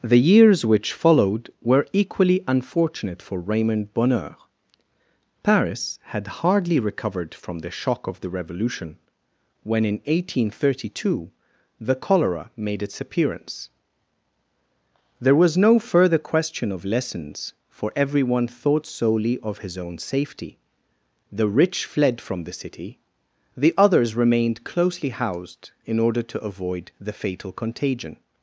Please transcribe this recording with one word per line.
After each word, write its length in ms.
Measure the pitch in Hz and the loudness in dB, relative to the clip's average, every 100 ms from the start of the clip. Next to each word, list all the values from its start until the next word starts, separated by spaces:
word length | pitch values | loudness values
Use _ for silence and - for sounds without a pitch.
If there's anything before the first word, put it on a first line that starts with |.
The 140 | 113 120 | 6 4
years 480 | 143 214 220 190 | 8 8 8 6
which 280 | 110 107 - | 4 2 2
followed 580 | - 165 151 98 110 - _ | 0 4 6 4 0 -6 _
were 240 | 117 131 - | 2 2 2
equally 480 | 196 190 - 185 185 185 | -2 -2 2 2 2 0
unfortunate 720 | 131 123 170 165 - 98 87 | -2 0 0 0 -2 -8 -8
for 180 | - 92 | -8 -6
Raymond 540 | 87 110 113 110 104 | -2 0 2 0 -2
Bonheur: 420 | 113 123 120 76 - _ _ _ _ _ _ _ _ _ _ | 0 2 0 -4 -16 _ _ _ _ _ _ _ _ _ _
Paris 560 | - 208 92 101 - - | 0 2 0 -4 -10 -12
had 360 | - 110 101 - | -8 -8 -8 -2
hardly 380 | 131 202 170 160 | 0 0 2 0
recovered 560 | 107 - 107 95 82 | 0 -4 -6 -6 -8
from 240 | - - 85 | -12 -10 -10
the 100 | 87 | -10
shock 380 | - - 123 - | -6 -4 -4 -4
of 120 | 95 | -8
the 80 | 92 | -6
Revolution, 680 | 90 85 87 117 - 80 - _ _ _ _ _ _ | -6 -6 -4 -4 -4 -10 -14 _ _ _ _ _ _
when 240 | 104 110 | -4 -2
in 160 | 110 104 - | 0 -2 -2
eighteen 420 | 165 185 - 110 | -4 -2 -2 -4
thirty 540 | - 143 131 120 - | 0 -2 -2 -8 -4
two 260 | 208 123 85 _ _ _ _ _ | -2 -2 -6 _ _ _ _ _
the 140 | 113 | -4
cholera 560 | 131 - 185 110 85 - - | -4 0 2 2 -2 -8 -8
made 240 | 107 101 | -6 -4
its 180 | 104 - | -6 -8
appearance. 680 | - - 143 87 - - - _ _ _ _ _ _ _ _ _ _ _ _ _ _ _ | -6 -2 -2 -2 -12 -16 -18 _ _ _ _ _ _ _ _ _ _ _ _ _ _ _
There 160 | 127 | 4
was 200 | 143 175 | 6 4
no 220 | 160 208 233 | 4 4 4
further 400 | - 175 180 160 | 4 4 4 2
question 540 | - 160 160 - 110 | 0 -2 -2 -6 -4
of 120 | 92 | -4
lessons, 720 | 98 117 - 90 76 - - _ _ | -2 -2 -2 -8 -10 -12 -14 _ _
for 220 | _ 107 | _ -6
everyone 520 | - 139 143 127 123 | -2 0 0 0 0
thought 420 | 120 - 147 151 - | -2 -2 0 0 -2
solely 500 | - 113 110 110 127 | -2 0 2 0 -2
of 200 | 110 98 | -6 -8
his 180 | 98 90 | -8 -8
own 220 | 87 85 | -8 -10
safety; 640 | - 139 143 - 82 _ _ _ _ _ _ _ _ | -4 -4 -4 -8 -14 _ _ _ _ _ _ _ _
the 160 | 104 107 | -2 0
rich 360 | 107 180 - | 2 2 0
fled 360 | - - 143 117 | -6 0 0 0
from 240 | - 92 | -8 -8
the 80 | 82 | -8
city, 480 | - 87 - 92 - _ _ _ _ _ - | -12 -14 -12 -14 -14 _ _ _ _ _ 0
the 180 | 151 165 | 0 4
others 380 | 202 170 117 | 4 4 2
remained 480 | 110 120 117 117 113 | 2 2 4 0 -2
closely 460 | - - 180 - 143 | -6 -2 -2 -2 -8
housed 640 | 113 113 90 90 - - _ | -4 -4 -4 -10 -18 -20 _
in 140 | - 113 | -4 0
order 240 | 113 117 | 2 0
to 160 | 113 - | -4 -8
avoid 540 | 107 92 90 92 87 _ | -8 -6 -6 -6 -10 _
the 120 | 101 | -12
fatal 380 | - 101 92 95 | -6 -6 -6 -10
contagion. 640 | - 113 117 143 127 80 - _ _ | -8 -8 -4 -4 -4 -8 -14 _ _